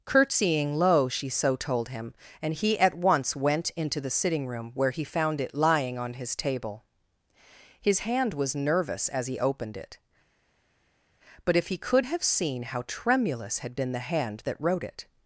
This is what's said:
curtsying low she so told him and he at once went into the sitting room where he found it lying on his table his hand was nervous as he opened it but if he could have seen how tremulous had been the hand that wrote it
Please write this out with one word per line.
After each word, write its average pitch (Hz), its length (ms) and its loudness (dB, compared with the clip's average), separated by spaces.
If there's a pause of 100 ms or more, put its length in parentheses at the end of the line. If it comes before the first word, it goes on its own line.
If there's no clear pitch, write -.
curtsying 160 680 4
low 160 340 6
she 135 200 -4
so 135 260 2
told 120 340 -2
him 117 240 -10 (280)
and 156 120 -2
he 214 260 0
at 185 160 4
once 175 400 2
went 147 360 0
into 156 300 -4
the 135 80 -6
sitting 156 380 -2
room 117 260 -6
where 131 180 2
he 151 120 -4
found 156 360 -2
it - 160 -4
lying 143 420 2
on 123 180 -6
his 127 200 -6
table 120 480 -4 (960)
his 202 200 2
hand 240 340 0
was 139 220 -2
nervous 143 540 0
as 127 180 -2
he 127 120 -4
opened 120 380 -2
it - 220 -14 (1500)
but 175 120 4
if 170 120 2
he 180 80 -2
could 262 300 2
have 302 200 -4
seen 131 380 -2
how 123 240 -6
tremulous 165 720 0
had 123 160 -8
been 127 180 -2
the 123 60 -2
hand 123 460 -2
that - 160 -4
wrote 170 220 0
it - 240 -12 (180)